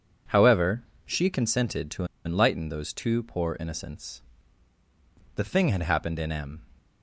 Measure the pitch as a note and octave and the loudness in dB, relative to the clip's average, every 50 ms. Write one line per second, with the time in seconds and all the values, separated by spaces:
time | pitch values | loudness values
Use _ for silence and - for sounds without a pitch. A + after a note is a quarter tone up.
0 | _ _ _ _ _ - - G2+ G#2+ B2 A2+ F2+ E2+ F2 G#2 A#2+ - _ _ - | _ _ _ _ _ 2 4 6 8 8 6 6 4 2 0 -2 -6 _ _ -20
1 | _ - - - F3 F#3+ F#3 D3 A#2+ A2+ - B2 B2 G2+ - D#2 D#2 D#2 - - | _ -8 -4 0 0 0 2 0 0 0 0 0 -2 0 -2 -4 -4 -4 -4 -4
2 | F2+ - _ _ _ E2+ E2+ F#2+ A2 B2+ E2 D#2 D#2+ D2+ D2+ D2+ D2+ - - - | -6 -6 _ _ _ -2 2 4 4 4 4 0 -4 -4 -4 -6 -6 -8 -10 -4
3 | - A2+ A2+ A#2 A2+ - - F2+ E2+ E2 D#2+ - E2 E2 D#2 - - - D2 - | -2 0 0 0 -2 -4 -2 -2 0 0 -2 -4 -6 -6 -6 -8 -8 -10 -10 -12
4 | - - - - - - - _ _ _ _ _ _ _ _ _ _ _ _ _ | -12 -16 -16 -18 -20 -20 -20 _ _ _ _ _ _ _ _ _ _ _ _ _
5 | _ _ _ - - - - - G2+ - - F#3+ F#3 D3+ G2+ F2+ E2 E2+ E2 D#2 | _ _ _ -20 -20 -10 -6 -6 -6 0 0 2 2 2 2 0 2 2 0 0
6 | - E2 E2 D#2+ D#2+ D#2+ D#2+ D2+ D2 C#2 D2+ D2+ - - - _ _ _ _ _ | 0 -2 -4 -2 -2 -4 -4 -4 -6 -8 -10 -14 -16 -20 -20 _ _ _ _ _